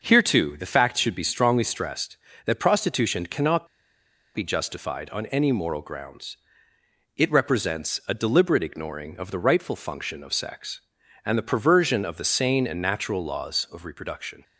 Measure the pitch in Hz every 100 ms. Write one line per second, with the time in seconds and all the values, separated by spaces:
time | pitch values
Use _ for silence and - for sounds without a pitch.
0 | - 233 - 127 76 73 92 135 123 -
1 | 120 92 120 - 123 120 113 - 76 67
2 | - - _ - - 117 180 202 - -
3 | 113 92 87 - 143 165 - _ _ _
4 | _ _ _ - 87 87 - - - 69
5 | 76 104 110 135 147 117 82 76 - 71
6 | 69 - - - _ _ _ _ _ _
7 | _ - - 147 - 123 90 80 - -
8 | - 107 113 143 180 139 82 - 78 73
9 | 76 80 92 95 110 180 - 120 - 71
10 | - 73 71 - - - - - _ _
11 | _ _ 107 113 104 120 123 180 160 113
12 | 95 82 - - 127 135 123 82 92 104
13 | - 95 80 71 71 - - 82 85 -
14 | 82 78 - - _